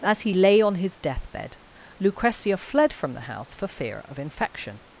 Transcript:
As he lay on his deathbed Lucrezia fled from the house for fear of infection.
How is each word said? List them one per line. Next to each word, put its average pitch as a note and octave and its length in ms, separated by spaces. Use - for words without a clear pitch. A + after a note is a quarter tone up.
As G#3+ 180
he G#3 120
lay G3 280
on G#3 140
his F3+ 220
deathbed - 600
Lucrezia G3+ 580
fled D4 340
from C3+ 220
the A2+ 140
house A2 260
for - 140
fear G#2+ 380
of C#3 120
infection. C#3 640